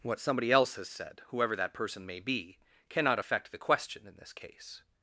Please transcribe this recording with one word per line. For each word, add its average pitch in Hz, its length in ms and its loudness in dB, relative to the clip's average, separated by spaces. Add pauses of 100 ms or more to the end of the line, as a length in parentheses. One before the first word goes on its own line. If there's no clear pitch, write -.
What 117 180 -4
somebody 123 320 0
else 131 240 6
has 95 140 -10
said, - 380 -12
whoever 120 280 2
that 92 180 -2
person 101 320 -6
may 92 140 -8
be, 95 380 -6 (320)
cannot 135 300 4
affect 104 340 -2
the - 80 -14
question - 480 0
in 92 100 -20
this - 160 -18
case. - 500 -16 (200)